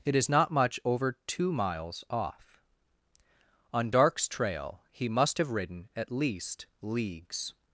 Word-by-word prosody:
It 140 -1 +1
is 135 +1 +5
not 150 +3 +6
much 130 -5 +3
over 125 +1 +1
two 180 +1 0
miles 85 - -3
off. - - -5 1.1
On 115 -1 0
Darke's - - +6
trail - - -4
he 125 - -3
must 135 +9 +3
have 160 -8 +1
ridden 90 -1 -5
at 115 +2 -5
least 125 -9 -2 0.2
leagues. 105 -6 -4
120 Hz, 140 wpm, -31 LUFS, 100-140 Hz, 1.1 s, not